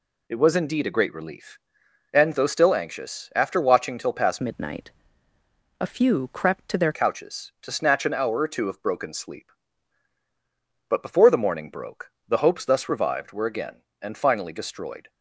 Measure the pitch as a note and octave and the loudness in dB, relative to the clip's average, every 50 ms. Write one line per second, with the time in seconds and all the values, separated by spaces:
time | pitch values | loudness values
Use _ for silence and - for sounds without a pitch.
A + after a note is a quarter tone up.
0 | _ _ _ _ _ _ A#2 A#2 C#3 E3 D3+ F3+ E3 C3+ D#3 D3+ B2 G2+ E2+ A2+ | _ _ _ _ _ _ 0 4 4 4 4 2 -2 -2 -2 -2 -2 0 0 0
1 | G2+ - - D#2+ D#2+ D#2+ D2 - - - - - _ _ _ _ _ _ _ _ | 0 0 -2 -12 -12 -12 -14 -14 -20 -20 -20 -20 _ _ _ _ _ _ _ _
2 | _ _ - C#3+ D3+ E3 D3 - C3+ C#3+ - - E3 F#3 E3 G2+ E2+ D#2+ - - | _ _ 4 4 4 4 2 0 0 0 4 4 4 4 4 0 -4 -6 -10 -12
3 | C2+ - - - - - - A#2 C3+ - - F#3 D3 B2+ B2+ A#2+ - - B2 A#2 | -12 -12 -14 -16 -16 -4 -2 -2 -2 0 0 0 6 6 6 6 6 0 -10 -4
4 | - B2+ - - A#2 F#2+ - - - D#2 - - E2 D2 - - _ - _ _ | -4 -4 -2 2 0 0 0 0 -6 -6 -4 -6 -8 -6 -8 -10 _ -14 _ _
5 | _ _ _ _ _ _ _ _ _ _ _ _ _ _ _ _ F#3 - - - | _ _ _ _ _ _ _ _ _ _ _ _ _ _ _ _ -8 -8 -2 0
6 | B3 C4 G#3+ C3+ C3 B2+ - - - F#3 F#3+ _ _ - - F3+ F3 D#3 D3 - | 2 2 2 0 -2 -6 -8 0 0 0 0 _ _ -6 -2 0 0 0 2 2
7 | B2 G#2 - - - - - - - - _ _ - - - - D#3 D3 C#3 - | 0 0 0 -2 -16 -14 -16 -16 -16 -18 _ _ -14 -10 -8 -2 2 2 2 2
8 | - D3 C#3+ A#2+ C3+ A#2 A2 B2+ D3+ D#3 - - A2 G2 F#2+ _ _ G#2 F#2 - | 0 -4 -2 0 -2 0 0 0 -2 -2 -2 -4 -4 -4 -4 _ _ -4 -2 -2
9 | - D#2+ D2+ - - - D2 C#2+ _ _ _ _ _ _ _ _ _ _ _ _ | -6 -10 -10 -12 -12 -12 -14 -16 _ _ _ _ _ _ _ _ _ _ _ _
10 | _ _ _ _ _ _ _ _ _ _ _ _ _ _ _ _ _ _ A2+ - | _ _ _ _ _ _ _ _ _ _ _ _ _ _ _ _ _ _ -4 -4
11 | - - - E3+ G#3 A#3+ F3 C3 A2 F#2+ F2 D#2 D#2 D2+ - - A#1+ A1 - _ | -4 -2 4 6 6 6 6 4 0 -2 -2 -4 -8 -12 -12 -12 -12 -12 -14 _
12 | - - _ _ _ _ A2+ - C#3+ D#3+ F3+ - - - C3 C3 - - A#2 G#2 | -20 -20 _ _ _ _ 0 2 4 2 2 2 0 0 0 0 0 -6 -4 -2
13 | G2 C2+ C2 C2+ C#2+ - - G#2 A2 A2+ G#2+ G#2+ D#2 - - _ _ _ _ _ | -2 -2 -2 -6 -8 -10 -8 -6 -6 -4 -4 -6 -10 -10 -12 _ _ _ _ _
14 | - G#2 A2 - - C#3 B2 G#2 F#2 E2 D#2+ G#2+ G2+ - - - F2 C#2 - - | -12 -12 -8 -2 0 0 0 0 -4 -10 -10 -10 -10 -10 -10 -12 -12 -12 -12 -14
15 | _ - _ _ | _ -20 _ _